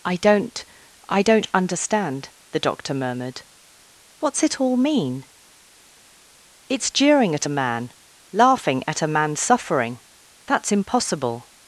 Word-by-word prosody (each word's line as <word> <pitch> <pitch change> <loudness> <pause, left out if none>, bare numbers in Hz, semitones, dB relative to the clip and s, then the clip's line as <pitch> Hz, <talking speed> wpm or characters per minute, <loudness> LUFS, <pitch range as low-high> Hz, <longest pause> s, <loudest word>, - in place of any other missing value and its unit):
"I 180 +1 -1
don't... 210 +2 +2 0.4
I 195 - +2
don't 220 0 +4
understand," 185 -5 -1 0.2
the 155 - 0
doctor 150 - -3
murmured. 125 -1 -6 0.8
"What's 295 -2 -1
it 310 -2 +1
all 255 -1 +1
mean? 240 - 0 1.4
It's 265 +1 0
jeering 275 - +4
at 150 +1 -2
a 145 -1 -4
man, 120 -3 -3 0.4
laughing 225 - +3
at 155 +1 -3
a 160 - 0
man's 150 -1 0
suffering! 125 - +1 0.5
That's - - 0
impossible... 180 - -2
175 Hz, 125 wpm, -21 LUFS, -, 1.4 s, don't